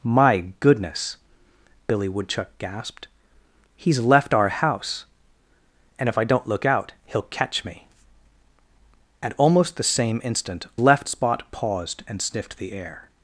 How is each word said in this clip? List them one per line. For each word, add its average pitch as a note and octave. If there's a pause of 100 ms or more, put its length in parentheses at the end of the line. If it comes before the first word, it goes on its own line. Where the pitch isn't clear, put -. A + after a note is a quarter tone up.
"My A#2
goodness!" A2 (720)
Billy G2+
Woodchuck F#2+
gasped. - (680)
"He's D3+
left C3+
our G#2
house. - (960)
And B2
if A2
I A2
don't B2+
look G#2+
out C3 (120)
he'll -
catch -
me." - (1300)
At A#2+
almost E3+
the -
same A2+
instant G#2
left C3+
Spot A#2+
paused F#2
and G2+
sniffed -
the F#2+
air. F2 (120)